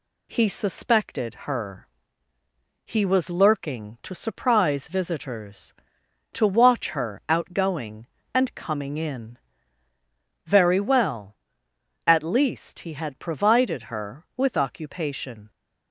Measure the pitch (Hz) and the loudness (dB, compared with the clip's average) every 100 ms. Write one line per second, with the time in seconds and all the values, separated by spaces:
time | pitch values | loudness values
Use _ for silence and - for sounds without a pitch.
0 | _ _ _ - 220 - 202 - - 226 | _ _ _ 0 0 0 -4 -4 2 0
1 | - - 117 - - 131 101 92 _ _ | 2 -6 -6 -8 -6 -4 -4 -10 _ _
2 | _ _ _ _ _ _ _ _ - 220 | _ _ _ _ _ _ _ _ -4 -2
3 | 196 185 165 175 196 220 - 123 104 117 | 2 2 0 4 6 4 -2 -6 -8 -12
4 | - - - - 262 226 170 143 - 185 | -12 -6 -6 -2 2 4 2 0 -2 -4
5 | 175 160 139 117 101 98 - _ _ _ | -2 -4 -6 -8 -10 -14 -18 _ _ _
6 | _ _ _ - 208 196 247 240 - 147 | _ _ _ 0 2 6 6 4 -4 -4
7 | 117 101 - 165 - 180 190 175 110 107 | -4 -6 -2 -2 0 -2 0 -2 -6 -10
8 | 117 _ _ 254 262 - - 147 139 151 | -18 _ _ -2 -2 -4 -4 -4 -2 -4
9 | 160 127 110 120 _ _ _ _ _ _ | -4 -4 -10 -16 _ _ _ _ _ _
10 | _ _ _ _ - 196 175 185 208 269 | _ _ _ _ 2 4 6 2 2 2
11 | 180 117 101 _ _ _ _ _ _ _ | 2 -4 -10 _ _ _ _ _ _ _
12 | - 165 160 226 285 120 - - 170 139 | 4 4 4 2 2 -2 -12 -10 -10 -6
13 | 156 - - 147 208 233 240 139 110 110 | -8 -6 -8 2 4 4 4 -2 -4 -6
14 | 104 139 _ - 262 160 135 - 151 - | -6 -10 _ -2 0 2 -2 -4 -10 -6
15 | 151 135 135 110 107 _ _ _ _ | -6 -4 -8 -10 -16 _ _ _ _